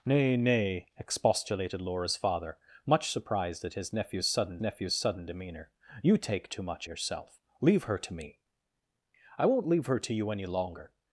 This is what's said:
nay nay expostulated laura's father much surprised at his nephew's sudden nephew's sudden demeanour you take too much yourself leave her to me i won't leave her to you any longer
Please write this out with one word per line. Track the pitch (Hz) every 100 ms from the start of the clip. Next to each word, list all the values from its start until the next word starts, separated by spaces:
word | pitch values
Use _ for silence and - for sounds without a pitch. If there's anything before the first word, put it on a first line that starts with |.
nay | 127 143 135 123
nay | 123 120 101 90 - -
expostulated | - - 113 107 - 98 92 95
laura's | 90 90 87
father | - 101 85 80 - _ -
much | - 156 -
surprised | - - 104 87 85
at | 87
his | - 92
nephew's | 110 - 95 90
sudden | - 90 87
nephew's | 110 - 92
sudden | - 117 90
demeanour | 85 87 90 80 - _ - 107
you | 151 214
take | - 95 -
too | -
much | 90 82 -
yourself | 80 - 80 - _ _ _
leave | 139 202
her | - 98
to | -
me | 85 76 _ _ _ _ _ _ _ _ _ - -
i | 160
won't | 262 165
leave | 170 139
her | 123
to | -
you | 110 104
any | 101 92
longer | 92 90 82 - _ _